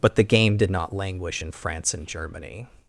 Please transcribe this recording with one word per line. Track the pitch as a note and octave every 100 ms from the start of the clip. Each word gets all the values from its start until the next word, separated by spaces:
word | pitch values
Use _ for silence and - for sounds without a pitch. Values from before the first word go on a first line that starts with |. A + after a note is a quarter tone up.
But | A2
the | -
game | G#2+ A2+ A2 G#2
did | G2+
not | F#2 E2
languish | G2 F#2+ F#2 E2+ -
in | D#2+
France | - E2+ D#2+ -
and | F2 D2+
Germany. | E2 D#2+ D#2+ D2+ D#2 B2+ -